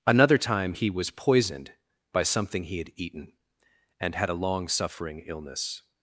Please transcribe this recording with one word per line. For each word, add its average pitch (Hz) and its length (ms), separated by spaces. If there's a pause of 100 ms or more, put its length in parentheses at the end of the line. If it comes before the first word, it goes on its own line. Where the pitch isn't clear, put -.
Another 131 320
time 95 340
he 101 200
was 90 200
poisoned 92 600 (400)
by 90 100
something 95 420
he 85 140
had 82 160
eaten, 85 380 (680)
and 87 160
had 98 160
a 87 40
long 92 340
suffering 82 580
illness. 76 560 (200)